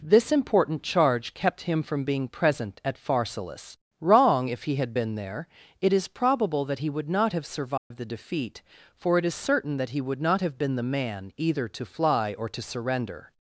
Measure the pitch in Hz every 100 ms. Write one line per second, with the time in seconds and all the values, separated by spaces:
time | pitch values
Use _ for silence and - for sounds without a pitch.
0 | 147 214 - 302 - 202 147 156 - 185
1 | 147 120 - - 185 - - 160 147 143
2 | 139 139 127 - 160 139 107 - 135 127
3 | - 127 113 - 90 67 - - _ _
4 | 156 220 262 135 127 120 - 139 123 117
5 | 113 107 98 107 165 - - _ 190 190
6 | 180 - 247 269 202 151 139 139 151 143
7 | 147 190 220 175 143 - 131 139 _ 123
8 | 113 110 - 170 113 - _ - - _
9 | 180 175 170 - - 277 147 139 127 139
10 | 131 135 160 190 185 131 143 127 120 139
11 | 123 101 95 - 160 147 117 - - -
12 | 160 131 107 98 113 - - 123 117 131
13 | 110 85 - _